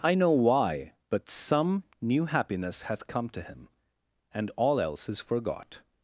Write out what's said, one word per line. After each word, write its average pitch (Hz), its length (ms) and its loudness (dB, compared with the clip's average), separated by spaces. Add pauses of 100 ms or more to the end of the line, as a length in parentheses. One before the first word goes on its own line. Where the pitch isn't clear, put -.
I 170 120 4
know 180 160 4
why, 117 640 4 (180)
but - 180 -2
some 175 540 0 (180)
new 127 240 2
happiness 101 580 -2
hath - 220 -6
come 120 240 -4
to 90 120 -10
him, 64 260 -16 (640)
and 107 240 -4
all 131 240 2
else 78 300 -4
is 104 100 -6
forgot. - 600 -6 (240)